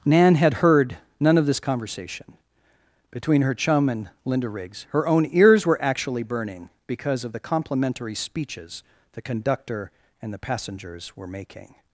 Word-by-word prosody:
Nan 170 +5 +7
had 155 -1 +4
heard 150 -7 +4 0.2
none 155 +3 +5
of 160 - +3
this 140 -1 0
conversation 110 -9 -7 0.8
between 140 +4 +1
her 135 0 0
chum 145 +3 +1
and 110 -6 -5 0.2
Linda 130 -2 -2
Riggs. 100 -1 -12
Her 155 +2 0
own 160 -1 +3
ears 205 +3 +7
were 160 -2 +2
actually 135 -3 -3
burning 105 -7 -8 0.2
because 130 0 -4
of 120 -2 -9
the 115 - -9
complimentary 130 -8 -4
speeches 100 - -8 0.3
the - - -13
conductor 120 -4 -5 0.3
and 110 -2 -9
the 100 - -11
passengers 95 -8 -9
were 95 -1 -13
making. 95 +1 -15
130 Hz, 155 wpm, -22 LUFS, 110-150 Hz, 0.8 s, Nan